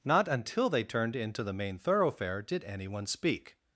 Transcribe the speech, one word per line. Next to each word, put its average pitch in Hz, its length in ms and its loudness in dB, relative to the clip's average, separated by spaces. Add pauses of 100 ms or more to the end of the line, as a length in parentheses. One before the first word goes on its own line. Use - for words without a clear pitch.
Not 165 240 4
until 151 420 0
they 131 140 2
turned 113 320 0
into 110 280 -4
the 101 100 -2
main 98 240 -4
thoroughfare 113 640 0
did 180 220 -4
anyone 98 420 -6
speak. - 520 -2 (180)